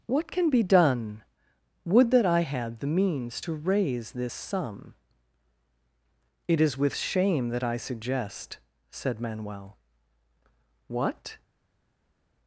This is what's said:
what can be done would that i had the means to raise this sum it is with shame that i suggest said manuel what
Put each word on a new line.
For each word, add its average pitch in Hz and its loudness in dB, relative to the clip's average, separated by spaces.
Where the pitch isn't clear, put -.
what 277 -2
can 349 2
be 247 4
done 127 4
would 233 6
that 240 4
i 170 4
had 123 -4
the 139 -4
means 156 0
to - -6
raise 151 -2
this 123 -4
sum 123 -8
it 165 4
is 147 2
with 139 0
shame 180 0
that 120 -2
i 120 -2
suggest 117 -6
said 117 -6
manuel 104 -8
what - -4